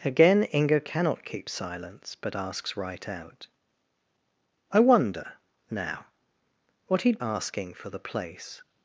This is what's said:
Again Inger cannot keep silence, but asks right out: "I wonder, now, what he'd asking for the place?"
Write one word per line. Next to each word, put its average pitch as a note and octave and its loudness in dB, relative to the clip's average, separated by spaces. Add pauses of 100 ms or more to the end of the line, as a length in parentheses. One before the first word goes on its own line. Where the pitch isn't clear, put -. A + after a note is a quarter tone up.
Again D#3+ 6
Inger D3+ 2
cannot D#3 -2
keep - -10
silence, F2+ -10
but G#2 -6
asks F#2+ -8
right F#2 -8
out: E2+ -12 (1200)
"I G3+ 6
wonder, A3 4 (360)
now, F2+ -6 (840)
what F#3 0
he'd A#3+ 2
asking G2 -6
for - -14
the F#2 -10
place?" - -10 (200)